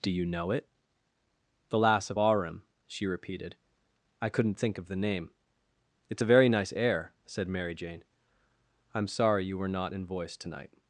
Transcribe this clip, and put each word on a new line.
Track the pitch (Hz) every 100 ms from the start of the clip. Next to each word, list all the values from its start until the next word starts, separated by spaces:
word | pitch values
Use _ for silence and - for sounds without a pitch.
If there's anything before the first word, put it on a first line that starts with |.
Do | 101
you | 90
know | 87 87 87
it?" | 131 _ _ _ _ _ _ _ _ _ _ _
"The | 113
Lass | 110 107 -
of | 101
Aughrim," | 107 107 82 87 _ _ _
she | -
repeated. | 98 87 - 90 87 - _ _ _ _ _ _
"I | 110
couldn't | - 110
think | 98 117 98
of | 87
the | 95
name." | 104 95 80 _ _ _ _ _ _ _ _
"It's | 104
a |
very | 113 123 127
nice | 113 98
air," | - 120 87 87 _
said | - - 92
Mary | 92 87
Jane. | 82 85 85 _ _ _ _ _ _ _ _ _
"I'm | 110 104
sorry | - 113 101
you | 95 95
were | 95
not | 95 92
in | 98 90
voice | 92 82 -
tonight." | 87 76 69 _